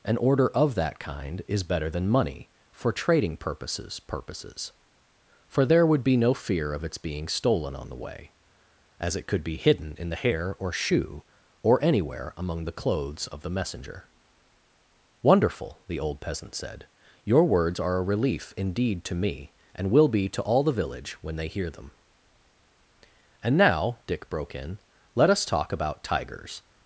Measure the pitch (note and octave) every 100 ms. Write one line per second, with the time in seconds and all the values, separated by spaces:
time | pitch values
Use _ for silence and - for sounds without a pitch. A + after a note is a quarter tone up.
0 | - A#2 B2 C3+ B2+ A#2+ D3 G2+ D#2 -
1 | - C#2+ C#2 F#2 - G2+ F2 F2 D#2 E2
2 | F#2 B2+ D#2+ - - _ _ - A#2 -
3 | - E3 E2+ D#2+ D#2 C#2+ D2 - - -
4 | - C#2 - - - - - _ _ _
5 | _ _ _ _ _ - C3 E3 E3 D3+
6 | B2+ B2+ A#2 - - F2+ D2+ D2 D#2+ -
7 | E2 D2 D#2 - B2+ G2 C#2+ - - B1
8 | G2 - - _ _ _ _ _ _ _
9 | F2 E2 - G2 D#2+ D#2 D3+ C#3 D#2 D2
10 | E2+ E2 B2+ E2 F2+ - F#2+ - - D#3
11 | - C#2+ _ _ _ _ A2 B2+ D#3+ B2
12 | D2 B1 C#2 - F2+ E2 E2 - C3+ F2
13 | C#2 D2 - D#2+ E2+ F#2 F2+ - - -
14 | - _ _ _ _ _ _ _ _ _
15 | _ _ B2 G3 - - - - - D#2+
16 | D2+ C#2+ - D#2 - - - - - _
17 | _ _ - B2+ E3+ F#2 E2 F2+ F2 F#2
18 | F#2 G#2 C3 E2 - - F#2+ F#2 B2 F#2
19 | - F2 G2 C2+ C#2+ _ _ - F#2+ B2
20 | D3+ G#2+ F#2+ - - B2 D3 A2+ D2 B1+
21 | C#2+ - D#2+ D#2+ D#2+ G2+ F2 - C#2 _
22 | _ _ _ _ _ _ _ _ _ _
23 | - _ _ _ A#2+ D3+ F#3+ D#2+ G2+ A#2
24 | - F2 - D#2+ D2 C2+ D2 G#2 _ _
25 | _ A2+ D#3+ G3 - E2 C#2+ F2+ D#2 -
26 | - C#2 B1 - - - _ _